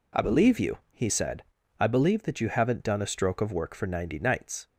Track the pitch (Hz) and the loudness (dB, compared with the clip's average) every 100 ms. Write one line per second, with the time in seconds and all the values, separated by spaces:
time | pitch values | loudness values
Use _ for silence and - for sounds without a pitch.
0 | _ - 101 123 233 233 78 52 _ _ | _ -2 2 4 4 4 -2 -4 _ _
1 | 113 - 69 60 - _ _ _ 110 127 | -4 -2 -4 -6 -14 _ _ _ 2 4
2 | 156 214 - - 110 - 113 120 - 104 | 2 2 -2 -4 -2 0 0 0 -2 -2
3 | 101 - 95 - 107 87 80 - 98 87 | -2 0 -2 0 -4 -2 -6 -6 -6 -4
4 | 85 76 117 110 - - - | -6 -4 -2 -2 -6 -14 -14